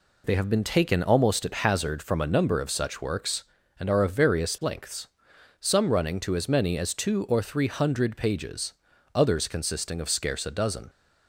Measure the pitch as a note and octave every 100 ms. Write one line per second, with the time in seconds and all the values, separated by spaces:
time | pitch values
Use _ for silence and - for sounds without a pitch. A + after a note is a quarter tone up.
0 | _ _ - F#2+ G2 A2 G#2 E3+ E3 F2+
1 | F2+ B2+ A#2+ - - - A2 F#2+ E2 D2+
2 | - E2+ D2+ A#2+ F#3 D2 C#2 - C#2+ -
3 | C2+ F2+ - - - _ _ _ F#2+ G2+
4 | G2 G2+ D3 E2+ E2 - A2+ - - -
5 | - _ _ - - _ - F#3+ G#3+ G2+
6 | D#2 F#2+ - F2 G#2 C#3 F2+ E2+ F2 -
7 | - G#3 - A#2 G#2+ C#3+ C#3 - D3 B2+
8 | A#2+ A2 A2 F#2+ B1 - - _ _ _
9 | _ - C#3 D#2 - E2+ - D#2 - E2
10 | D2+ - D2 C#2 - D2 A2 A#1 A#1 _
11 | _ _